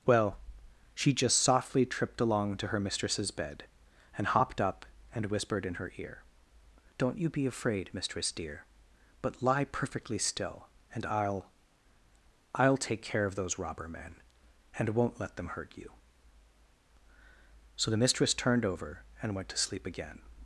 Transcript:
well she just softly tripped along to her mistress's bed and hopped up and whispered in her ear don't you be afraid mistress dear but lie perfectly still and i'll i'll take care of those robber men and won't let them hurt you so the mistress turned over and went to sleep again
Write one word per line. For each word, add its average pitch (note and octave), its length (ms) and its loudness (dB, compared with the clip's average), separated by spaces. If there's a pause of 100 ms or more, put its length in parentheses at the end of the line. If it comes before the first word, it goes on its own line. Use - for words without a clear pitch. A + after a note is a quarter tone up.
well A2 340 6 (560)
she - 180 4
just A#2+ 260 4
softly B2+ 460 4
tripped - 340 -4
along G#2 380 2
to G#2 100 -4
her G#2+ 120 0
mistress's G2 500 -2
bed D2 360 -6 (520)
and G#2 100 0
hopped - 320 2
up G2 260 0 (280)
and G#2+ 140 -2
whispered G2 380 -2
in F2+ 100 -4
her F2+ 220 -8
ear - 260 -12 (720)
don't B2+ 220 0
you E3 100 0
be C#3+ 160 0
afraid A2 480 -2
mistress - 380 -4
dear D2+ 340 -8 (560)
but - 220 -4
lie C3 220 4
perfectly - 520 -4
still - 520 -4 (240)
and A2+ 120 -4
i'll G2+ 460 -2 (1000)
i'll C3+ 240 6
take A2+ 240 -4
care G#2+ 240 0
of F#2+ 100 -2
those F#2 240 -4
robber E2 280 -6
men E2 340 -12 (560)
and A2+ 120 2
won't A#2 300 2
let G2 160 -6
them E2+ 140 -8
hurt - 280 -10
you - 160 -16 (1800)
so - 160 0
the A2 120 4
mistress B2+ 300 4
turned A#2+ 320 2
over F2 380 -4 (180)
and G#2+ 140 -2
went F#2 140 -6
to - 80 -6
sleep - 280 -4
again E2 380 -10 (220)